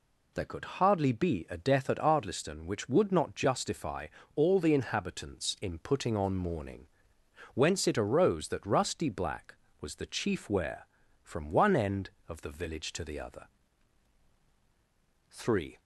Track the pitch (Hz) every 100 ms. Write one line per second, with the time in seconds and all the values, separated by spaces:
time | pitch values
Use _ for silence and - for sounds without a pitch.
0 | _ _ _ - 78 73 - - 190 190
1 | 139 113 180 101 - 87 - 135 - 110
2 | 139 156 98 - - 76 82 104 - 139
3 | 208 185 135 - 143 123 - 104 80 71
4 | 73 - - - 160 190 165 143 127 110
5 | 87 - 76 - - - 98 82 - 135
6 | 123 107 98 95 87 82 67 62 65 _
7 | _ _ _ - - - 147 190 - 135
8 | 104 143 175 82 - 90 98 139 208 -
9 | 156 98 85 60 - - _ _ 76 -
10 | 82 - 202 196 - 98 73 55 - _
11 | _ _ - 87 76 135 202 170 98 98
12 | 95 _ - 82 78 76 85 80 - -
13 | 78 73 60 - - _ _ _ _ _
14 | _ _ _ _ _ _ _ _ _ _
15 | _ _ _ - - 104 71 -